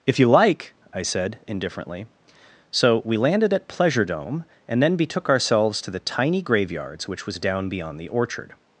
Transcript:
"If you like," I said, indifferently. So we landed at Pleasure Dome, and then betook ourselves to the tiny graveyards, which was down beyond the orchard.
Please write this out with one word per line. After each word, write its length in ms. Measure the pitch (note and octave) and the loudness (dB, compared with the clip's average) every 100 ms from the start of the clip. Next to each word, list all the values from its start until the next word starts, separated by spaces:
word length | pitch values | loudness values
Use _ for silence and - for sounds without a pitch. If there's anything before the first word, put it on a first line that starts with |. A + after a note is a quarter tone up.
"If 140 | - C3 | 0 4
you 100 | A#2+ | 6
like," 440 | C#3+ G#3+ C#3+ - _ _ | 8 6 2 -8 _ _
I 100 | F#2 | -8
said, 360 | F2+ G2 F#2+ A2+ - | -4 -2 -4 -6 -10
indifferently. 600 | G2 F2+ - - F2 A2+ _ _ _ - _ _ | -6 -6 -8 -10 -12 -12 _ _ _ -20 _ _
So 300 | - B2 A2+ | 2 4 4
we 120 | A2 A2 | 2 2
landed 360 | C3 G3+ A3 | 2 2 2
at 140 | F#3+ - | 0 -4
Pleasure 380 | - F3 A#2+ | 0 2 2
Dome, 400 | F2+ D#2+ D2 D#3 E3 _ - | 0 -2 -6 -8 -10 _ -4
and 140 | A#2+ | 2
then 140 | D3+ | 2
betook 340 | F3+ D#3 - - | 2 -2 -2 0
ourselves 520 | C3 - A2 A2 G#2 | 0 4 2 2 -2
to 100 | - | -8
the 80 | F#2 | -8
tiny 420 | - - C#3 F#3 | -6 -2 0 0
graveyards, 680 | E3+ A2 F#2 E2 C2+ D#2 - | 0 0 0 -6 -8 -10 -10
which 180 | F2+ | -8
was 140 | - F2+ | -8 -6
down 300 | G2 F#2+ F#2+ | -4 -2 -4
beyond 300 | F#2+ D#2+ D2+ | -6 -8 -10
the 80 | E2 | -6
orchard. 460 | A#2+ A#2+ - - - _ _ | -4 -4 -6 -14 -20 _ _